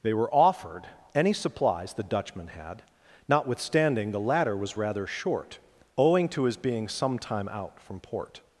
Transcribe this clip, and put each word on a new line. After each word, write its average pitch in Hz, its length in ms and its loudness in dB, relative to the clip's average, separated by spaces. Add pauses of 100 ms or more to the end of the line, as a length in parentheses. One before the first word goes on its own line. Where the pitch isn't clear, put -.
They 110 100 2
were 113 200 0
offered 143 540 4 (260)
any 175 200 4
supplies 98 600 -2
the 110 100 -4
Dutchman 95 440 -4
had, 82 360 -14 (440)
notwithstanding 135 840 2
the 101 80 -2
latter 120 380 0
was 98 200 -4
rather 104 280 -2
short, - 540 -4 (380)
owing 165 320 4
to 139 140 -2
his 120 140 2
being 117 300 -2
some 131 320 -2
time 101 300 -4
out 101 300 -10
from 95 200 -14
port. - 420 -10 (180)